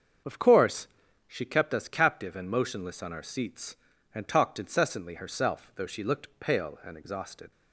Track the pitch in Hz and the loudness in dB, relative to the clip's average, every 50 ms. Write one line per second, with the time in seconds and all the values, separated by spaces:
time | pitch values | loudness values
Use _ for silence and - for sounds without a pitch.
0 | _ _ _ _ _ 139 - - - 247 240 185 120 104 - - - _ _ _ | _ _ _ _ _ -14 -10 4 8 10 10 10 8 6 2 -6 -14 _ _ _
1 | _ _ _ _ _ _ - - 123 - - 156 156 - 135 107 - - - - | _ _ _ _ _ _ -8 -8 -8 0 2 2 2 2 -2 -6 -4 -6 2 4
2 | 165 147 - - 104 92 - 95 92 92 107 123 127 - - 104 90 90 - - | 4 4 4 -2 -12 -10 -8 -8 -6 -2 0 0 0 0 -4 -8 -8 -8 -10 -10
3 | 98 87 85 80 76 - - 135 120 95 - - - - - _ _ _ _ _ | -12 -10 -10 -12 -12 -8 -6 -6 -6 -6 -8 -12 -16 -16 -16 _ _ _ _ _
4 | _ _ - 110 101 - - 160 127 - - - 98 - - 175 160 - - 110 | _ _ -10 -10 -10 0 2 2 2 2 -2 -12 -12 -4 0 0 0 0 -2 -10
5 | 87 87 85 - 98 87 - - 131 113 85 - - - _ - 95 87 - - | -10 -10 -12 -12 -12 -12 -4 -2 -2 -2 -2 -4 -12 -18 _ -10 -10 -8 -8 -6
6 | 98 107 143 - - - _ _ - - 143 101 82 76 73 - - 95 85 76 | -4 -4 -4 -4 -6 -20 _ _ -2 -2 0 0 -2 -6 -10 -14 -16 -16 -16 -16
7 | - - 98 95 90 - - - - - _ _ _ _ | -12 -10 -8 -8 -8 -12 -14 -20 -20 -20 _ _ _ _